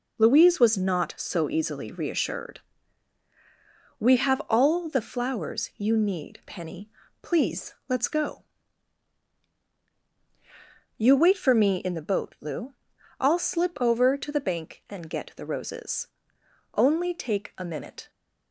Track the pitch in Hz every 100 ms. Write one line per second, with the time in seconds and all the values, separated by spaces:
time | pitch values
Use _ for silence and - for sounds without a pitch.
0 | _ - 226 285 349 339 233 196 190 180
1 | 165 - - 175 156 160 156 143 110 175
2 | 143 - - 110 - - _ _ _ _
3 | _ _ _ _ _ _ _ _ _ _
4 | 220 254 262 262 - 226 285 349 349 240
5 | 220 247 247 247 151 - - _ 208 226
6 | 208 175 - - - - 160 170 208 _
7 | _ _ - 339 202 - - - _ 160
8 | - 302 - - _ _ _ _ _ _
9 | _ _ _ _ _ _ _ _ _ _
10 | _ _ _ _ _ - - _ _ _
11 | 226 269 339 392 - 233 202 190 185 175
12 | 160 190 - _ 151 143 262 _ _ _
13 | _ _ 269 349 - 330 349 - 240 233
14 | 247 277 285 285 277 170 160 - _ 196
15 | 160 156 - - 151 135 - - - -
16 | - _ _ _ _ _ _ - 254 320
17 | 349 349 - 202 - - 175 156 143 -
18 | - _ _ _ _